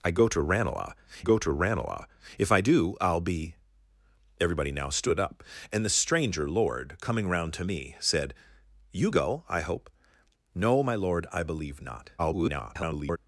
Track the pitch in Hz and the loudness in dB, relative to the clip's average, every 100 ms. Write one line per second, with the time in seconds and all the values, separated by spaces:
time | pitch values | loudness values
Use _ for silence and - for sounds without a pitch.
0 | 90 87 113 - 76 98 87 - - - | 0 4 4 4 2 2 0 -4 -10 -12
1 | - - - 110 85 71 92 101 - 50 | -20 -4 2 4 4 2 2 0 -4 -8
2 | - _ - - 98 101 101 160 85 - | -12 _ -20 -2 4 4 6 4 4 0
3 | 92 85 87 85 80 - _ _ _ _ | 0 0 0 -4 -6 -12 _ _ _ _
4 | _ _ _ _ 85 78 71 71 69 - | _ _ _ _ 0 0 -2 -4 -4 -2
5 | - 85 95 - - - - 107 107 - | 0 0 -2 -6 -18 -18 -4 -2 2 2
6 | - 165 131 82 73 92 92 60 67 - | 2 2 2 0 0 2 0 -2 -10 -10
7 | - 113 95 87 82 76 90 85 65 - | -2 -2 0 0 -2 -4 -4 -6 -8 -4
8 | - 78 69 - - - _ - _ 87 | 0 0 -2 -10 -20 -20 _ -20 _ -2
9 | 202 82 71 143 - 85 78 - - _ | 2 2 2 -4 -4 -6 -4 -6 -8 _
10 | _ _ _ _ _ 87 107 131 135 110 | _ _ _ _ _ -2 2 4 2 0
11 | 92 85 82 87 82 80 73 71 67 58 | 0 0 -2 -4 -4 -4 -6 -10 -12 -14
12 | - - 80 87 82 71 53 - 82 78 | -14 -2 0 2 0 -2 -8 -6 -4 -4
13 | 73 85 | -4 -4